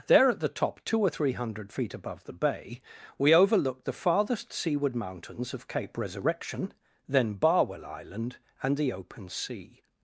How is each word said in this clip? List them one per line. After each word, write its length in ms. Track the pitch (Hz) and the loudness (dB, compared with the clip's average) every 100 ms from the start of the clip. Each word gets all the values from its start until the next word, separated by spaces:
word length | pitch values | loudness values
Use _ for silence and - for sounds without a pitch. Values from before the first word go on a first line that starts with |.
| - | 6
There 220 | 180 262 | 6 6
at 100 | 175 | 2
the 100 | 160 | -4
top 340 | - 127 - | 0 -2 -2
two 160 | - 226 | -4 0
or 100 | 196 | 0
three 260 | - 143 | 2 -2
hundred 380 | 107 117 107 101 | 0 -4 -6 -8
feet 220 | - 113 | -4 -4
above 300 | 101 101 90 | -4 -10 -10
the 100 | - | -12
bay 480 | 90 147 92 82 123 - - - - | -2 -2 -2 -10 -14 -16 -20 -20 0
we 160 | 143 | 6
overlooked 520 | 160 190 190 135 127 - | 6 6 4 2 -2 -8
the 60 | |
farthest 600 | - 180 175 104 240 - | -2 2 2 2 -2 -4
seaward 420 | - 165 147 139 120 | -6 -2 0 0 -2
mountains 580 | 98 92 - 92 123 | -4 -8 -12 -6 -6
of 140 | 131 - | -6 -4
Cape 300 | 139 104 - | -6 -4 -6
Resurrection, 760 | 101 98 120 170 - 107 185 _ _ _ - | -6 -2 -2 -2 -8 -6 -6 _ _ _ 0
then 260 | 135 113 | 2 2
Barwell 520 | 98 156 180 120 87 76 | 2 2 4 2 -2 -10
Island 520 | 76 82 101 120 - _ _ | -12 -8 -6 -6 -8 _ _
and 160 | 135 139 | -2 0
the 140 | 143 | 0
open 360 | 95 92 - 92 | -4 -10 -12 -10
sea. 520 | - - 113 95 - _ _ | -10 -8 -10 -12 -20 _ _